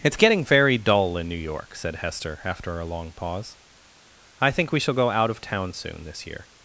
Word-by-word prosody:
"It's 150 - +2
getting 220 -5 +7
very 140 -2 +6
dull 100 -4 +3
in 85 -1 -5
New 85 - -6
York," 80 -2 -9
said - - -6
Hester, - - -6
after 85 -1 -6
a 85 - -8
long 85 -1 -9
pause. 90 +6 -9 0.8
"I 135 +1 +5
think 175 0 0
we 155 - +2
shall 145 0 0
go 125 -2 +3
out 110 0 +2
of 110 -1 -8
town 95 -3 -5
soon, - - -10
this - - -11
year." - - -13
105 Hz, 215 wpm, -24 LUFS, 85-140 Hz, 0.8 s, getting